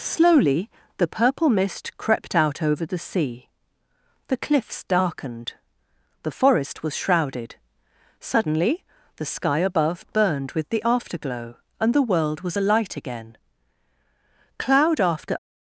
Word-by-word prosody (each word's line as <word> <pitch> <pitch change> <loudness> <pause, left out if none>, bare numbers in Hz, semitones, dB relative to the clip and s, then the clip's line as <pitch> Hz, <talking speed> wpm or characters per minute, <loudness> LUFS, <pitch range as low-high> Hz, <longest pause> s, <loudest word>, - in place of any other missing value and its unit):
Slowly 260 - +4 0.3
the 175 - +2
purple 250 - +2
mist 195 -7 0
crept 220 0 0
out 155 0 +2
over 150 +2 0
the 180 - -3
sea; 135 -9 -4 0.8
the 260 - +1
cliffs 285 -3 -1
darkened; 150 -11 -2 0.7
the 155 - -3
forest 170 - +2
was 155 -2 -3
shrouded. 135 -10 0 0.6
Suddenly 170 - 0 0.3
the - - -6
sky 145 - -1
above 175 -2 0
burned 155 -11 +1
with 155 -2 -3
the 225 -2 -1
afterglow, 140 - -2 0.2
and 225 +1 +3
the 275 -2 +3
world 155 -5 +1
was 180 0 -5
alight 205 +1 +2
again. 115 -4 -9 1.2
Cloud 295 +5 +4
after 170 -4 0
175 Hz, 125 wpm, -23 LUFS, 150-225 Hz, 1.2 s, Slowly